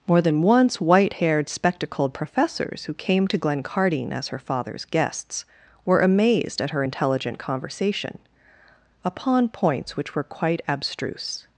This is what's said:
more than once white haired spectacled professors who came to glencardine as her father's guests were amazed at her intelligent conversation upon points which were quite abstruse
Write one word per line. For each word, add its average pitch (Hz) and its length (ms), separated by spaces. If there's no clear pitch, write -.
more 175 140
than 156 200
once 240 400
white 180 320
haired 156 340
spectacled - 640
professors - 720
who 151 80
came 190 340
to 190 100
glencardine 151 760
as - 180
her 131 100
father's - 460
guests - 600
were 185 160
amazed 196 600
at 139 100
her 143 120
intelligent 135 580
conversation - 800
upon 247 440
points - 480
which - 180
were 147 80
quite - 440
abstruse - 760